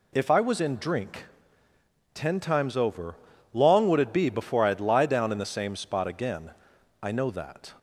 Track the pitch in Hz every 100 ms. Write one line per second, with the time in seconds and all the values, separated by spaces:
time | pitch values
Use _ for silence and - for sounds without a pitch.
0 | _ 135 131 165 233 214 156 123 156 139
1 | 98 - - _ _ _ _ _ _ _
2 | _ - 151 185 165 151 135 123 117 95
3 | 85 - - - _ 113 143 196 220 156
4 | 127 175 160 110 - 123 107 98 104 120
5 | 147 131 110 104 98 - 101 98 - 98
6 | 90 87 127 87 80 - _ _ _ _
7 | 101 117 131 90 71 - - -